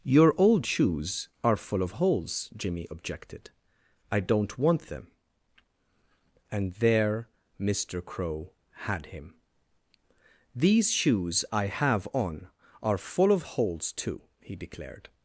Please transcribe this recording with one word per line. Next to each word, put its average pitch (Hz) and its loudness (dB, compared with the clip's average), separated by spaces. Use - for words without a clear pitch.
"Your 151 8
old 196 6
shoes 87 0
are 113 4
full 95 -2
of 90 -2
holes," 113 -2
Jimmy 87 -4
objected. - -12
"I 104 0
don't 104 0
want 151 2
them." - -12
And 98 -2
there 110 2
Mister 101 -2
Crow 80 -6
had 92 -4
him. 78 -16
"These 196 4
shoes 92 0
I 101 0
have 110 0
on 90 -4
are 104 0
full 196 2
of 180 -2
holes, 87 -2
too," - -6
he - -12
declared. 82 -12